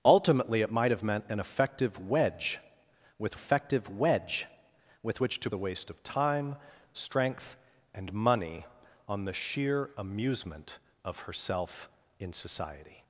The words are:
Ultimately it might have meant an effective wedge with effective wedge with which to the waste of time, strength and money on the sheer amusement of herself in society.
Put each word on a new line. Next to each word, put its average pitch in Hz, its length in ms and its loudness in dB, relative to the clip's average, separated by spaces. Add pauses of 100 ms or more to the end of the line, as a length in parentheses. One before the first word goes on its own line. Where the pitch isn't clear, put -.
Ultimately 131 580 8
it 107 100 2
might 117 200 4
have 110 120 0
meant 104 260 0
an 104 100 -2
effective 127 600 0
wedge 104 600 0 (600)
with - 180 -4
effective - 560 0
wedge 101 580 0 (580)
with 113 180 -2
which 123 200 0
to - 100 -4
the 101 80 -4
waste 92 320 -6
of - 140 -16
time, 143 520 0 (380)
strength - 640 -2 (380)
and 95 180 -8
money 101 520 2 (440)
on 101 160 -2
the 92 80 -4
sheer 139 640 -2
amusement 98 840 -4 (240)
of 90 180 -8
herself - 680 -6 (300)
in 92 140 -8
society. - 680 -10 (100)